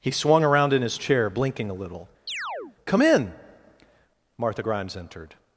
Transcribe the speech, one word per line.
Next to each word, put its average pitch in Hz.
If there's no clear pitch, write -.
He 127
swung 156
around 143
in 135
his 117
chair, 120
blinking 113
a 95
little. 90
"Come 220
in!" 240
Martha 110
Grimes 101
entered. 85